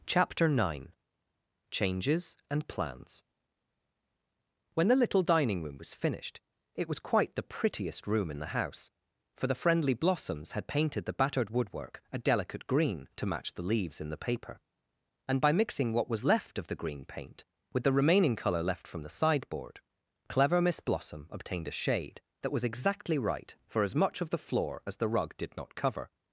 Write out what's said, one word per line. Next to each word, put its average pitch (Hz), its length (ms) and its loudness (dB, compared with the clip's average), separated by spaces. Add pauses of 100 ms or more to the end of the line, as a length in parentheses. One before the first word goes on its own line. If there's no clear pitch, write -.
CHAPTER - 420 4
nine 85 420 2 (760)
Changes 104 680 0 (140)
and 147 180 -2
Plans 64 560 -6 (1500)
When 170 160 2
the 254 60 6
little 214 280 4
dining 131 400 2
room 73 140 -6
was - 160 -10
finished - 480 -4 (340)
it 170 140 -4
was 156 100 -2
quite - 360 0
the 113 80 -2
prettiest - 640 -2
room 104 220 2
in 73 100 -4
the 78 80 -4
house, 98 440 -4 (460)
for 131 100 0
the 127 80 2
friendly 165 380 2
Blossoms 101 580 -2
had - 160 -4
painted 147 380 0
the - 80 -2
battered - 360 0
woodwork 107 600 -4
a 131 60 -6
delicate 113 480 0
green 120 420 0 (100)
to 113 100 -2
match - 260 -2
the 90 80 -8
leaves 92 400 0
in 76 80 -4
the 78 80 -4
paper; - 440 -6 (680)
and 135 140 0
by 147 100 6
mixing 151 420 0
what 117 160 0
was 113 160 -2
left 202 320 0
of 92 120 -6
the - 100 -4
green 73 260 -4
paint - 380 -12 (300)
with 123 100 0
the 139 100 4
remaining 147 420 4
color 87 280 0
left 90 240 -2
from - 140 -8
the 76 80 -10
sideboard, 131 720 -2 (460)
clever 147 340 4
Miss 175 180 2
Blossom 78 500 -4
obtained 90 380 -4
a 71 80 -6
shade 101 460 -2 (200)
that 135 120 -2
was 117 100 2
exactly 143 560 0
right 90 380 -2 (100)
for 107 160 2
as 101 120 0
much 180 260 2
of 160 100 -2
the 160 80 -2
floor 78 480 -2
as 98 100 -6
the 110 120 0
rug 95 280 0
did - 180 -6
not - 200 -10
cover. 104 340 -4 (240)